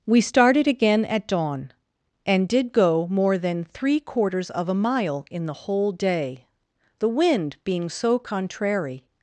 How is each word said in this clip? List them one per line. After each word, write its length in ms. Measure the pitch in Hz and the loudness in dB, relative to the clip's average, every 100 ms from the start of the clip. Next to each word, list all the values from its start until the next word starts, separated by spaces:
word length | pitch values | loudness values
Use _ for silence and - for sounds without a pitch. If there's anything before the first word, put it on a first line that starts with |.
We 160 | - 233 | 4 2
started 460 | 220 - 247 269 294 | 4 4 6 6 2
again 380 | 262 214 214 | 2 2 2
at 220 | 220 214 - | 0 -4 -2
dawn, 440 | 185 156 135 135 _ _ _ _ _ | -2 -2 -4 -10 _ _ _ _ _
and 220 | - 190 190 | 0 0 2
did 260 | 247 247 | 0 2
go 340 | 240 180 165 170 | 2 4 2 0
more 280 | 190 196 190 | 0 2 0
than 260 | 180 170 | -2 -4
three 360 | 165 - 269 294 | -6 -4 -2 -2
quarters 500 | - 247 196 185 180 | -2 -2 0 -2 -4
of 180 | - 175 | -6 -2
a 60 | |
mile 520 | 190 220 262 180 143 - | 0 0 0 -2 -4 -8
in 160 | 175 | -8
the 80 | 160 | -8
whole 400 | - - 196 202 | -8 -4 -2 -2
day, 540 | 180 190 175 135 127 _ _ _ _ _ _ | -2 -2 0 -4 -8 _ _ _ _ _ _
the 100 | 220 | -2
wind 480 | 233 349 247 151 - | 2 2 2 -2 -6
being 240 | - 180 170 | -4 -2 -4
so 300 | - 233 247 | -2 0 0
contrary. 840 | - 196 190 - 202 208 143 131 _ _ | -2 -6 -6 -4 -2 -2 -4 -10 _ _